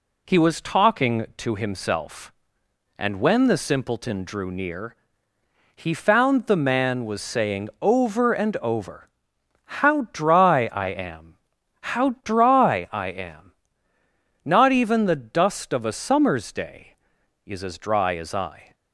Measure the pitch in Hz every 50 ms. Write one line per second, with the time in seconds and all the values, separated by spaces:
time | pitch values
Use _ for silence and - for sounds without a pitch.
0 | _ _ _ _ _ - 190 175 156 165 156 - - - - 185 196 226 214 -
1 | 139 120 117 113 110 - _ - - 120 110 98 113 104 95 - - - 92 80
2 | 76 - - - - - _ _ _ _ _ _ _ _ _ _ _ _ _ -
3 | - 101 101 95 107 160 208 247 262 254 196 147 - - 147 135 120 - 120 107
4 | - 123 104 95 92 - - 104 95 92 92 92 95 90 85 90 107 117 _ _
5 | _ _ _ _ _ _ _ _ _ _ _ _ _ _ _ - - 160 165 -
6 | - - 208 233 254 269 277 262 - - 208 170 143 135 131 131 131 127 127 123
7 | 120 107 104 101 - - - 123 107 104 101 98 104 107 _ _ 151 196 233 254
8 | 254 226 196 233 247 240 208 - 208 220 202 - - 117 117 113 92 85 78 -
9 | - _ _ _ _ _ _ _ _ _ _ _ _ - - - - 294 302 294
10 | 247 - - - 156 156 165 180 190 180 160 135 117 107 - 101 98 95 92 95
11 | 92 87 82 80 80 82 82 _ _ _ _ _ _ _ _ _ - - - 240
12 | 262 277 233 _ _ - 220 226 226 254 269 269 247 175 117 92 87 - - 104
13 | 92 95 87 92 92 85 78 - 101 92 _ _ _ _ _ _ _ _ _ _
14 | _ _ _ _ _ _ _ _ _ 139 170 220 254 269 262 254 247 202 233 226
15 | 214 185 165 139 120 110 - 165 180 - - - - _ 147 123 113 110 104 -
16 | - - 262 302 302 233 151 120 - - - 101 87 - - - - _ _ _
17 | _ _ _ _ _ _ _ _ _ 95 101 87 98 92 85 - - 104 110 104
18 | 95 92 90 85 82 - - 101 92 80 73 - - _ _ _ _ _